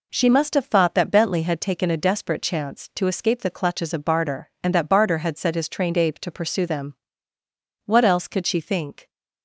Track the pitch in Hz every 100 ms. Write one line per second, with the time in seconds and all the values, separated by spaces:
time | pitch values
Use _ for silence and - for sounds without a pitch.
0 | _ - 247 254 302 285 - 202 180 -
1 | 160 202 226 170 165 170 - 180 175 160
2 | 185 208 - 160 - 165 143 - - -
3 | 185 180 - 247 180 - 180 - 165 151
4 | 147 160 156 135 - _ 180 175 165 202
5 | 214 160 165 156 170 165 156 - 180 165
6 | 165 - - - 165 - 175 151 143 -
7 | _ _ _ _ _ _ _ _ - 226
8 | 233 180 - 190 - 170 - 190 147 -
9 | _ _ _ _